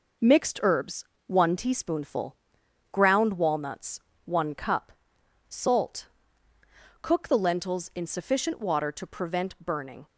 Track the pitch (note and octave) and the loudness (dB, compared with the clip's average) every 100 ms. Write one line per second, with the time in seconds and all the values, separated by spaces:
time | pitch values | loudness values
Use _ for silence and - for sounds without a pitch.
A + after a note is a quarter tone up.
0 | _ _ A3+ D#4 - - G3+ D3 - - | _ _ 6 6 4 0 2 2 -2 -12
1 | - _ - F#3 E3+ F3+ B3 B3+ - D#3 | -16 _ 0 2 4 2 -2 -4 -4 -6
2 | D3 - - _ _ _ _ _ _ G3 | -4 -6 -6 _ _ _ _ _ _ 2
3 | G3 G3+ A3 F3+ D#3+ D3+ C#3+ B2 - - | 4 6 2 2 0 0 -4 -10 -14 -16
4 | _ _ - E3+ D3+ C#3+ - E3+ _ _ | _ _ -2 0 0 -4 -2 -2 _ _
5 | _ _ _ _ _ - - B3 D3+ - | _ _ _ _ _ -6 0 2 0 -10
6 | - _ _ _ _ _ _ - - _ | -16 _ _ _ _ _ _ -20 -20 _
7 | - E4+ - A#3+ F#3 F3 F#3 F3+ F3 - | 0 0 2 2 2 0 -2 -6 -6 -8
8 | E3+ - - C4 - - G3+ D3+ D3 - | -6 -8 -2 -2 -2 -4 -2 0 -2 -6
9 | F#3 - E3+ F3+ F#3 - E3+ D3+ C3+ A#2+ | -14 -8 -4 -2 -4 -8 -6 -6 -6 -16
10 | D3 | -20